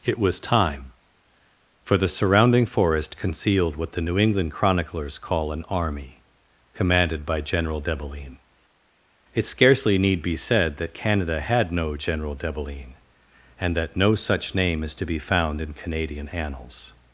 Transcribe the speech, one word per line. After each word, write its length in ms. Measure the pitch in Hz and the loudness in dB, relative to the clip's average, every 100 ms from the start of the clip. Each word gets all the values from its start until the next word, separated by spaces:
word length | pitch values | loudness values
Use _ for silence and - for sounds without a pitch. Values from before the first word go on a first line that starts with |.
It 140 | - 110 | -2 2
was 220 | 95 - | 0 0
time, 540 | - 117 87 69 65 _ _ _ _ _ _ _ _ _ | 2 4 4 -2 -12 _ _ _ _ _ _ _ _ _
for 120 | - | 0
the 120 | 98 92 | 2 2
surrounding 580 | - 98 101 120 120 | 0 4 6 6 4
forest 540 | 117 - 87 80 78 - | 2 2 2 2 -2 -6
concealed 580 | 92 80 - 98 85 73 | -4 -2 2 2 2 -2
what 160 | 80 | -6
the 100 | - | -4
New 160 | 82 92 | -2 2
England 340 | 110 98 82 | 2 2 -2
chroniclers 680 | - 101 90 80 85 73 - | 0 2 2 0 -6 -6 -10
call 340 | - 85 78 | -2 -2 -2
an 140 | 76 - | -6 -4
"army," 560 | 92 82 73 67 - _ _ _ _ _ | -2 -2 -4 -12 -20 _ _ _ _ _
commanded 540 | - 92 90 85 78 73 | -2 2 4 2 -2 -4
by 160 | 78 | -4
General 400 | 76 87 80 78 | -2 -2 -2 -2
Debeline. 560 | 71 76 73 71 69 65 _ _ _ _ _ _ _ _ _ | -4 -4 -6 -10 -14 -18 _ _ _ _ _ _ _ _ _
It 120 | - - | -4 -2
scarcely 520 | - 131 131 110 98 | 4 6 6 4 4
need 240 | 95 92 | 4 2
be 160 | 87 78 | -2 -4
said 400 | - 113 82 71 | 2 2 2 -2
that 160 | 82 | -8
Canada 480 | - 110 104 85 80 | -4 0 0 0 -2
had 320 | 76 120 95 | 0 0 0
no 240 | 87 80 73 | -2 -2 -4
General 360 | - 78 76 | -4 -4 -4
Debeline, 600 | 71 82 69 71 71 65 - _ _ _ _ _ - | -6 -6 -6 -8 -10 -14 -20 _ _ _ _ _ -6
and 160 | 90 82 | -2 -2
that 220 | 80 - | -2 2
no 180 | 98 110 | 4 4
such 400 | - 92 - 95 | 2 0 0 0
name 280 | 90 80 | 0 0
is 120 | 78 - | -4 -6
to 100 | 85 | -4
be 140 | 82 | -6
found 400 | - 92 80 78 | 0 2 2 -2
in 140 | 78 | -8
Canadian 560 | 73 82 80 78 73 71 | -8 -6 -4 -4 -6 -8
annals. 640 | 87 76 67 - - - - _ | -6 -6 -8 -12 -14 -16 -18 _